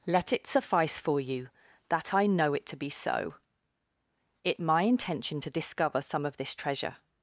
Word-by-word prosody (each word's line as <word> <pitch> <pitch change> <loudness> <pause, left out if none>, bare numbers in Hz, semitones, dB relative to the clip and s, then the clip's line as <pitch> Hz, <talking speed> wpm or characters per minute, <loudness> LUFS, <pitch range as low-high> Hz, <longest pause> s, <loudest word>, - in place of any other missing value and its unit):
Let 180 +6 +3
it - - 0
suffice 175 - +3
for 150 -3 0
you 130 -1 -5 0.4
that 165 +2 0
I 195 +1 +5
know 165 -8 +3
it - - -3
to - - -8
be 140 - -6
so. - - -2 1.1
It - - +1
my 165 0 +4
intention 180 -10 +1
to 140 - -7
discover 155 -4 0
some 145 +1 -2
of 145 -1 -5
this 135 +1 -3
treasure." 140 -2 -3
160 Hz, 175 wpm, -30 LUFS, 145-175 Hz, 1.1 s, I